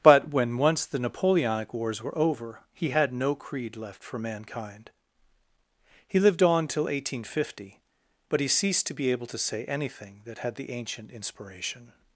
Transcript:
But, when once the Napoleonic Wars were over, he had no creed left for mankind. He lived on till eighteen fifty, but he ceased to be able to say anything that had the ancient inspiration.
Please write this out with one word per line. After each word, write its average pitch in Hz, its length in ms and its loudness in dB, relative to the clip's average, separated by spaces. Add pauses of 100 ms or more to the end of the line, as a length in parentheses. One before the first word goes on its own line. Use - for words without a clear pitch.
But, 143 300 8
when 120 240 2
once 151 300 2
the - 100 -6
Napoleonic 123 760 0
Wars 113 260 -2
were 123 160 -6
over, 123 440 -2 (120)
he 156 160 -2
had 135 240 2
no 135 220 0
creed 117 420 -8
left 107 240 -10
for - 160 -8
mankind. 107 720 -8 (1200)
He 190 120 2
lived 190 220 6
on 165 260 6
till 156 220 0
eighteen 139 340 -4
fifty, - 600 -6 (440)
but 151 120 0
he 139 80 0
ceased - 400 0
to 147 80 -6
be 131 160 0
able 120 160 -2
to 117 100 -8
say 107 280 -4
anything 123 600 -6
that 113 140 -12
had 120 160 -4
the 131 160 -8
ancient 113 400 -8
inspiration. 110 800 -10 (240)